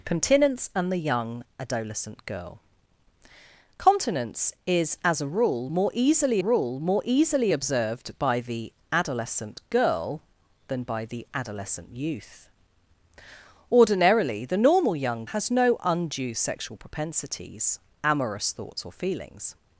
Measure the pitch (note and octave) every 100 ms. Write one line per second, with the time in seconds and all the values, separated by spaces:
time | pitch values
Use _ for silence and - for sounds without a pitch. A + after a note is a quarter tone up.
0 | - E3+ - C#4 C#4+ B3+ - G3 F3+ F#3
1 | D3+ A#2+ A2+ A#2+ - - A#2+ A#2+ A2 G#2
2 | - G#2+ - F#2+ F2 - _ _ _ _
3 | _ _ - - - - _ - F#4 G4+
4 | B3+ D#3 A#2 - - - - F3 D#3+ -
5 | F3 D#3 C#3+ F3+ A#3 B2 B2+ E3+ G3 -
6 | C4 D#4 C#4 G#3+ F3+ A#3+ A#2+ C3 E3 G3
7 | - B3+ D#4+ C#4+ A3+ D3 - C3 A2 A#2+
8 | - - C#3 B2 A#2+ A#2 A2+ _ _ E3
9 | F3 A#2+ A2+ - G#2+ - _ A#3 G#3+ F2+
10 | F2 D#3 _ _ _ _ - C3 A#2+ A2+
11 | A2+ A#2+ - C3+ A2+ G#2 F#2+ - F2 A#2+
12 | D3+ B2 - - - _ _ _ _ _
13 | _ - - - - - _ A#3+ G#3+ F#3+
14 | F3 A3+ D3+ G#2 B2 F#3 B3 F#4 D4 D#3
15 | C3 A#2 A2+ G#3+ - B3 B3 A#3 F3+ E3+
16 | E3+ - B2+ A2+ - - - A2 - -
17 | D#3+ - C#3 - F2+ G2 - - _ _
18 | D3 D3+ A#2+ G#2 - - G#2 - F2+ -
19 | F#3 D3 D2+ - - - _